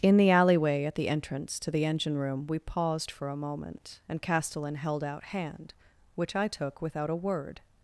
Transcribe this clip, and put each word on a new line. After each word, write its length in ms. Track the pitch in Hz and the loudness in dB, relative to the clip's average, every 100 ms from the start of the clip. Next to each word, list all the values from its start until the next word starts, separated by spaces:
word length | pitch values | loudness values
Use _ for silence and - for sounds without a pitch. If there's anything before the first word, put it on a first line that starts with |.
In 160 | 190 202 | 8 8
the 140 | 196 | 8
alleyway 540 | 180 180 170 151 143 | 8 8 6 4 0
at 100 | 147 | -2
the 120 | - 151 | -2 -2
entrance 520 | 151 - 139 - - | -2 -2 -8 -8 -8
to 100 | - | -2
the 160 | 156 | 0
engine 320 | 156 156 156 147 | 0 0 0 -2
room 300 | 135 135 147 | -2 -4 -4
we 100 | 160 | -6
paused 540 | - 175 165 160 - | -4 -2 0 -2 -6
for 160 | - 139 | -8 -8
a 80 | |
moment, 640 | 143 147 147 - - - - - | -6 -6 -6 -10 -12 -16 -18 -8
and 140 | 165 | -6
Castellan 540 | - 165 - 156 147 147 | 0 0 0 -6 -6 -4
held 280 | 156 147 | -2 -2
out 200 | 147 147 | -4 -8
hand, 500 | - 202 156 - 160 _ _ _ _ | -8 -6 -6 -10 -18 _ _ _ _
which 200 | - 170 | -4 -2
I 140 | 196 208 | 0 -2
took 320 | - 139 - | -2 -6 -4
without 300 | 160 151 151 | -6 -4 -4
a 60 | 170 | -2
word. 440 | 196 175 143 - _ _ | -2 -4 -6 -14 _ _